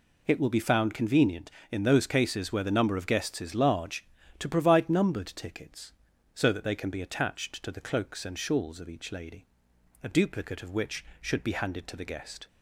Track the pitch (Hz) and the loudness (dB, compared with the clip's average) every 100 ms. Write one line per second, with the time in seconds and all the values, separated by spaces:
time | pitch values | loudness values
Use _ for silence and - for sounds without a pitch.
0 | _ _ - 147 131 113 - 113 110 - | _ _ 0 2 2 2 4 2 2 0
1 | 110 143 107 85 - - - 107 104 135 | 4 6 6 2 -12 -20 -8 -2 6 4
2 | - 135 120 104 90 107 98 104 113 95 | 6 0 2 -2 -2 -2 2 4 4 0
3 | 92 110 - - 85 107 139 98 82 - | 0 0 0 -10 -6 2 4 2 -2 -10
4 | _ - - - 143 165 160 165 160 170 | _ -20 -20 -10 -2 2 6 6 6 2
5 | 196 120 92 - 82 - - - - _ | 2 0 -6 -10 -12 -12 -18 -18 -20 _
6 | _ _ _ - 127 98 107 104 98 95 | _ _ _ 2 2 2 -2 -2 -4 -6
7 | 90 - 123 - - - - - - 127 | -8 -4 -4 -4 -12 -10 -10 -10 -4 -2
8 | - - 92 87 - 147 80 85 85 85 | -2 -10 -10 -8 -2 -2 -2 -10 -14 -12
9 | - 92 82 - _ _ _ _ _ _ | -10 -10 -10 -14 _ _ _ _ _ _
10 | - 151 196 - - 87 90 101 - - | 0 2 2 -2 -8 -8 -4 -4 -4 -8
11 | - - - - 117 98 98 90 - 90 | -12 -12 -4 -2 -2 -2 -4 -6 -10 -12
12 | 87 78 - - - _ | -10 -10 -12 -16 -18 _